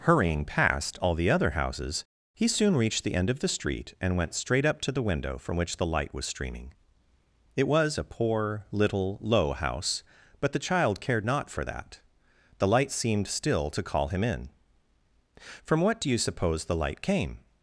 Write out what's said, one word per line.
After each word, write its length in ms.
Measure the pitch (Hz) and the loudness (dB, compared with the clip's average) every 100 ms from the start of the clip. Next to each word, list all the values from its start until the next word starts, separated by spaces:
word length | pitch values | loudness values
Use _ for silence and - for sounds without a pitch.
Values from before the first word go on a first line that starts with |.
Hurrying 400 | - 165 87 76 | 6 6 4 2
past 520 | 73 - 139 69 - - | -2 2 2 2 -4 -2
all 140 | 90 | 0
the 160 | 80 87 | 2 2
other 220 | 175 117 | 2 2
houses, 540 | 76 65 64 65 - - _ _ | 0 -4 -4 -6 -6 -8 _ _
he 140 | - 226 | -2 0
soon 280 | - 208 | 2 4
reached 280 | 151 113 - | 4 2 0
the 100 | - | 0
end 160 | 90 95 | 0 0
of 80 | 131 | 0
the 100 | 185 | -2
street 460 | - - 60 - - | -2 -2 -4 -6 -4
and 160 | 92 90 | 0 0
went 160 | 80 | 0
straight 320 | - - 127 | -4 0 2
up 160 | 147 147 | 2 0
to 100 | - | -4
the 120 | 135 | -2
window 340 | 110 78 67 67 | 0 -2 -2 -6
from 200 | - 87 | -4 -2
which 200 | 85 - | -2 -2
the 80 | |
light 260 | 85 78 71 | 0 0 -2
was 140 | 69 | -6
streaming. 480 | - - 65 60 62 - _ _ _ _ _ _ _ | -8 -6 -8 -8 -14 -20 _ _ _ _ _ _ _
It 120 | - 139 | -2 2
was 320 | 156 151 151 | 2 2 -2
a 140 | - | -8
poor, 520 | - 117 110 107 104 - | -2 0 0 -2 -6 -6
little, 480 | 104 104 101 95 101 | 2 2 2 -2 -4
low 320 | 110 110 76 | 2 2 2
house, 480 | 67 69 62 - - - - - - | 0 -4 -2 -4 -4 -8 -20 -20 -6
but 140 | 143 | -4
the 120 | 147 | -2
child 360 | - 185 135 98 | 0 2 2 0
cared 260 | - 113 | -2 -2
not 260 | 107 139 - | 0 -4 -4
for 140 | - | -6
that. 340 | 69 - - - _ _ _ _ _ - | -6 -8 -12 -20 _ _ _ _ _ 0
The 100 | 98 | 4
light 240 | 117 139 | 4 2
seemed 340 | - 117 104 95 | -2 0 0 0
still 440 | - 151 101 73 | -4 0 0 0
to 120 | - | -4
call 260 | 87 78 71 | -2 0 0
him 140 | 92 | 0
in. 280 | 117 69 - _ _ _ _ _ _ _ _ - - - | 0 -2 -8 _ _ _ _ _ _ _ _ -20 -20 -18
From 160 | - 160 | 0 2
what 200 | 190 226 | 2 0
do 80 | 147 | 0
you 100 | 117 | 0
suppose 480 | - - 87 80 - | 0 0 0 0 -2
the 100 | 85 | -2
light 240 | 71 - | -2 -2
came? 380 | - 196 76 55 _ _ | 0 0 -2 -6 _ _